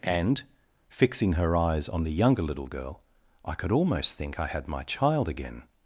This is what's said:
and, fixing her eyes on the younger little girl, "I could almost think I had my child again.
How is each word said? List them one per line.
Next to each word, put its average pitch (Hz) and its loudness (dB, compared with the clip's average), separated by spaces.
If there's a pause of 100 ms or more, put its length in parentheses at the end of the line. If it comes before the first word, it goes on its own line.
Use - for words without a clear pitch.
and, 90 2 (460)
fixing 120 2
her 85 2
eyes 82 2
on 82 -2
the 80 -2
younger 107 4
little 71 -4
girl, 67 -10 (420)
"I 76 -4
could 85 -4
almost 127 0
think 73 -6
I 80 -2
had 73 -6
my 73 -6
child 143 0
again. 64 -8 (200)